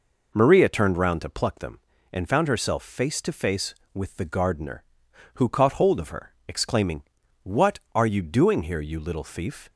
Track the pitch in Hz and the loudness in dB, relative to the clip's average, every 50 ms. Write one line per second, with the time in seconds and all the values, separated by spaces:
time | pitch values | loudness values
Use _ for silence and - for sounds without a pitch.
0 | _ _ _ _ _ _ _ 104 110 139 185 190 139 98 - - 107 98 90 85 | _ _ _ _ _ _ _ 4 6 8 8 8 6 4 4 2 2 2 4 2
1 | 92 90 85 80 - 76 _ - - 104 - - - 65 57 _ _ _ _ _ | 2 0 0 -2 -6 -8 _ -4 -4 -4 -4 -6 -12 -12 -12 _ _ _ _ _
2 | _ _ - 95 87 - 135 147 165 151 120 - - - 85 71 - - - - | _ _ -6 -6 -2 0 0 0 2 0 -2 -2 -2 -4 -4 -4 -6 -12 -6 -4
3 | 127 151 - - - - 160 - - 104 98 98 - - - _ _ _ _ 98 | -4 -4 -4 -6 -6 -6 -6 -2 -2 -2 -2 -2 -4 -8 -10 _ _ _ _ -8
4 | 95 - - - 95 76 - 92 90 92 87 73 78 69 62 - _ _ _ _ | -8 -8 -6 -10 -8 -4 -2 0 0 0 -2 -4 -8 -10 -10 -14 _ _ _ _
5 | _ _ _ - - _ _ - 127 117 - - 131 139 - - 175 196 170 98 | _ _ _ -20 -20 _ _ -2 -2 0 4 2 2 2 4 2 2 2 2 0
6 | 78 - - - - - _ _ _ - - - - - - 110 101 87 80 71 | -4 -10 -12 -14 -14 -16 _ _ _ -12 -8 -8 -4 0 2 2 2 0 -2 -6
7 | - _ _ _ _ _ _ _ _ 92 95 123 185 202 - - _ _ _ 110 | -10 _ _ _ _ _ _ _ _ -4 0 2 2 2 0 -4 _ _ _ 2
8 | 117 113 101 101 87 78 78 120 165 214 214 131 80 80 87 78 76 76 78 80 | 2 2 2 -2 -4 0 2 4 4 4 2 0 -2 -4 -6 -6 -6 -6 -8 -6
9 | 76 82 82 78 71 - - - 82 82 - - - - _ | -6 -6 -6 -6 -8 -8 -8 -8 -8 -8 -8 -12 -20 -20 _